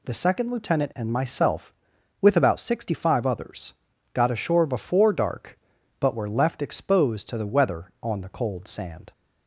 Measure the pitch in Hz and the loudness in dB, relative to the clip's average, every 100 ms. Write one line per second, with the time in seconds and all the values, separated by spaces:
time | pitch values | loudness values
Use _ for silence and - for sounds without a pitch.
0 | - 117 185 185 240 247 - 156 147 - | -4 0 0 0 -4 -6 -2 -2 -2 -4
1 | 113 120 131 - 147 80 - _ _ _ | -4 -2 -2 0 0 0 -10 _ _ _
2 | _ _ 196 - 127 - - 233 - 160 | _ _ 4 6 4 2 -2 -4 -2 -2
3 | 170 131 127 120 - - - _ _ _ | 2 2 0 -4 -8 -12 -12 _ _ _
4 | _ - 120 117 - 170 156 123 - 180 | _ 0 0 0 0 2 2 -2 0 2
5 | 214 160 101 - - - _ _ _ _ | 4 2 -2 -4 -14 -20 _ _ _ _
6 | 135 117 107 110 160 - 143 - - 196 | -2 0 -4 2 0 0 -8 -8 0 2
7 | 139 107 - 113 104 131 127 85 90 _ | 2 0 -6 -6 0 2 2 -2 -10 _
8 | 120 101 92 - 113 92 92 - 90 82 | -6 -6 -6 -4 -4 -4 -8 -8 -8 -12
9 | - _ _ _ | -18 _ _ _